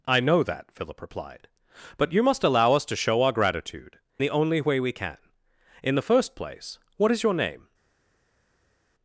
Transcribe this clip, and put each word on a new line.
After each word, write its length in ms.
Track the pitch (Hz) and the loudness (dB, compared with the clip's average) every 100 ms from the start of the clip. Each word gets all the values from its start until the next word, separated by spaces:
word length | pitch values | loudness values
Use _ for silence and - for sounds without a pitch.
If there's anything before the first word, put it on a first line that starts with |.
| - | 0
"I 120 | 127 | 0
know 240 | 127 170 | 2 2
that," 280 | 131 78 - | 0 -6 -12
Philip 300 | - 82 - | -12 -12 -12
replied; 460 | 85 95 71 64 - _ _ - - - | -12 -12 -12 -16 -20 _ _ -20 -20 -4
"but 140 | 147 | 0
you 120 | 175 | 2
must 200 | 254 262 | 2 2
allow 300 | 160 123 117 | 2 4 4
us 120 | 143 | 4
to 100 | - | 0
show 260 | 107 - 117 | -4 0 2
our 100 | 131 | 2
gratitude, 680 | 113 98 82 - 71 64 _ _ - | 2 0 0 -8 -16 -18 _ _ -4
the 100 | 139 | -2
only 300 | 151 156 160 | 0 0 0
way 200 | 147 135 | 0 0
we 120 | 127 | -2
can. 260 | - 92 - _ _ _ _ _ - | -4 -10 -10 _ _ _ _ _ -8
In 120 | 131 | -2
the 80 | 139 | -2
first 320 | - 247 - | 2 0 0
place, 440 | - 76 - - - _ - | -10 -14 -12 -18 -20 _ -2
what 140 | 214 | 0
is 120 | 233 | 2
your 120 | 220 | 0
name?" 340 | 175 95 65 _ _ _ _ _ _ _ _ _ _ _ _ _ _ | 0 -4 -6 _ _ _ _ _ _ _ _ _ _ _ _ _ _